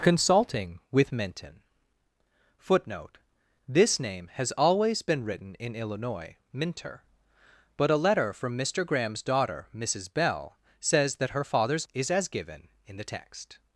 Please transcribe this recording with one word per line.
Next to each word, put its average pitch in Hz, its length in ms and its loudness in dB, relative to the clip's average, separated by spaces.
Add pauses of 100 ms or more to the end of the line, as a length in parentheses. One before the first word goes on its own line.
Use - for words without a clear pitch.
Consulting 160 760 2 (120)
with 135 200 4
Menton 98 480 -8 (960)
Footnote: - 640 0 (480)
This 165 320 4
name 95 340 -8
has 127 200 -2
always 202 500 2
been 147 200 0
written 95 360 -6
in 117 160 -8
Illinois 107 640 -6 (140)
"Minter," 156 520 -8 (720)
but 147 140 4
a 151 120 4
letter 170 300 2
from 123 240 -4
Mister 131 260 -2
Graham's 120 380 -2
daughter, 131 500 -2
Missus 107 360 -6
Bell, 95 500 -2 (220)
says 143 380 2
that 131 200 -2
her 143 60 -2
father's 135 500 0
is 135 160 -2
as 180 200 0
given 80 400 -10 (180)
in 98 80 -14
the 101 80 -10
text. - 540 -12 (180)